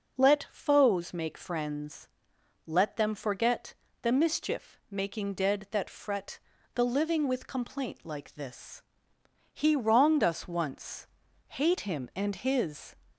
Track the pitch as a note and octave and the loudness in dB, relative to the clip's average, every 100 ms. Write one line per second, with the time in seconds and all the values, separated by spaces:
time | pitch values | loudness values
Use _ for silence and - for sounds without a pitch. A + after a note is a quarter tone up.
0 | _ - C4 D4 - - - D4 C4 F#3 | _ 2 4 4 0 -8 2 6 6 4
1 | E3+ E3+ D#3+ D#3+ - E3 D3+ D3 D3 - | -2 -4 -4 -6 -6 -4 -2 -4 -8 -12
2 | - _ _ _ _ _ - D#3+ G#3 - | -20 _ _ _ _ _ -2 2 2 2
3 | G#3+ G#3 G#3+ G3 A#3 A#3+ - - _ _ | 0 0 -2 0 0 0 -6 -20 _ _
4 | - B3+ D#4+ - - E3+ - _ _ G3 | 0 2 2 0 -4 -6 -8 _ _ -6
5 | G3 G#3+ G3+ G3 G3 G#3 G3 G#3 - - | -6 -4 -6 0 0 0 -2 -4 -4 -10
6 | - G3+ - - _ _ _ - B3 B3+ | -6 -6 -6 -18 _ _ _ 0 2 2
7 | D#4 E4 C#4+ B3+ - B3+ A#3+ C#4 B3 - | 0 0 0 -2 -4 -6 -4 -6 -6 -8
8 | E3 D3 - - C3+ - - - _ _ | -8 -8 -8 -10 -10 -10 -18 -20 _ _
9 | _ _ _ _ _ - D#4 D4+ A3 A3+ | _ _ _ _ _ 0 2 2 4 6
10 | D4 D#4 F#3+ - - E3+ D3+ - - - | 6 4 2 0 -4 -2 -2 -4 -14 -16
11 | - _ _ _ _ - D#4 F4+ G#3 D3+ | -18 _ _ _ _ -2 0 0 -2 -4
12 | B2 - G3+ F#3+ B3+ C4+ E3+ D3+ - - | -4 -4 -4 -2 0 0 0 -6 -18 -20
13 | _ | _